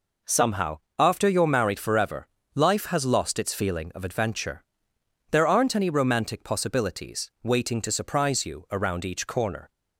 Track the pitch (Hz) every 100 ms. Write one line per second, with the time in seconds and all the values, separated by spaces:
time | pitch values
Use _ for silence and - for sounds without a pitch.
0 | _ _ - - 120 98 80 78 _ -
1 | 160 180 202 180 165 135 107 101 - 110
2 | 98 71 - _ _ 135 160 208 - 170
3 | 131 117 87 - - - 98 85 82 -
4 | 92 - 113 - - 71 _ _ _ _
5 | _ _ _ 151 160 202 262 220 185 143
6 | 127 120 107 104 - 107 - 131 98 -
7 | 62 - - _ 113 123 120 117 107 104
8 | 101 143 143 131 87 73 - 101 98 90
9 | 95 87 - - 110 76 - _ _